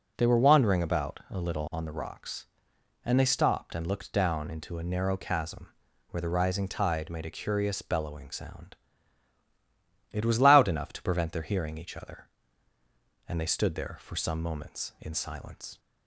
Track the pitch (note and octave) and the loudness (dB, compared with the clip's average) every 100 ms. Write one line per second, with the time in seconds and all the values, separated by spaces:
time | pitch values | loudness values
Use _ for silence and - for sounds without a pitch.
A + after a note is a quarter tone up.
0 | _ - A#2+ A#2+ C3+ D3+ A2+ F2+ E2 E2 | _ 0 4 6 8 8 6 4 2 0
1 | D2 - - F#2+ E2+ D#2+ D#2 E2 D#2+ D#2 | -2 -8 -8 -4 -2 -2 -2 -4 -4 -6
2 | - - - - - _ _ _ _ _ | -8 -10 -12 -14 -14 _ _ _ _ _
3 | - B2+ C3 - C3+ G2+ - E2+ E2+ G2+ | 0 2 2 2 2 0 -4 -4 -2 -2
4 | - G#2 F2+ D#2+ D2+ E2 - E2 E2+ F2+ | 0 0 2 0 -4 -8 -6 -6 -2 0
5 | F#2+ F#2+ - F2 D#2+ - - _ _ _ | 0 -2 -2 -4 -2 -10 -16 _ _ _
6 | _ F2 E2 F2 F#2 F#2+ F#2+ - F#2+ D#2+ | _ -4 0 2 2 0 -4 -2 0 0
7 | D#2+ E2 - - - G#2 G2+ F#2+ - E2+ | -4 -6 -8 -6 -2 0 0 -4 -2 -2
8 | D#2 D2 C#2 - C#2+ - D#2+ - _ _ | -2 -8 -12 -12 -12 -14 -18 -20 _ _
9 | _ _ _ _ _ _ _ _ _ _ | _ _ _ _ _ _ _ _ _ _
10 | _ G#2 A2+ A2+ C#3 C#3+ A2 D#2 D2 - | _ -2 0 6 8 8 8 0 -4 -4
11 | - F2 E2 E2+ - G2 D#2 D#2 - E2 | 0 0 0 -4 -2 -2 -2 -6 -10 -12
12 | - D#2+ - _ _ _ _ _ _ _ | -12 -16 -18 _ _ _ _ _ _ _
13 | _ _ - E2+ D#2+ - G2+ D#2 C#2+ E2 | _ _ -6 -4 -2 0 0 0 -8 -10
14 | - E2+ - D#2+ E2 D#2 D2 - - _ | -10 -6 -4 -2 -2 -4 -8 -10 -12 _
15 | - D#2+ - D2+ C#2+ D2 - - _ _ | -8 -6 -6 -10 -12 -14 -16 -16 _ _